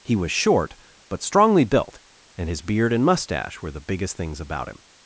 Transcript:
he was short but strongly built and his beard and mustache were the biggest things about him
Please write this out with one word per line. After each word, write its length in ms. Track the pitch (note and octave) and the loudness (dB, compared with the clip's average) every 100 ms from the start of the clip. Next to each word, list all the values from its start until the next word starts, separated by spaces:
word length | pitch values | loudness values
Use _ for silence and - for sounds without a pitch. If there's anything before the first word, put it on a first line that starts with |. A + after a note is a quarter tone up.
he 120 | - | 0
was 160 | A2 E2+ | 0 0
short 440 | - A3 C3+ D#2 - - _ _ | 0 2 2 0 -8 -20 _ _
but 120 | F#2+ | -8
strongly 440 | - G3+ G#3+ G3 | 0 4 6 6
built 340 | A2+ C3+ - - _ _ _ - | 4 2 0 -12 _ _ _ -6
and 100 | E2 | -4
his 140 | F2 | -4
beard 320 | E2+ G#2+ A2+ | -2 0 2
and 100 | A#2 | 2
mustache 580 | C#3+ F3+ - D2+ - - | 2 2 -2 -6 -6 -10
were 100 | E2 | -10
the 100 | C#2+ | -10
biggest 340 | - F#2 F#2 | -6 -4 -4
things 240 | - E2 D2 | -6 -8 -8
about 300 | D2 D2 A#1 | -8 -8 -8
him 140 | - _ _ | -14 _ _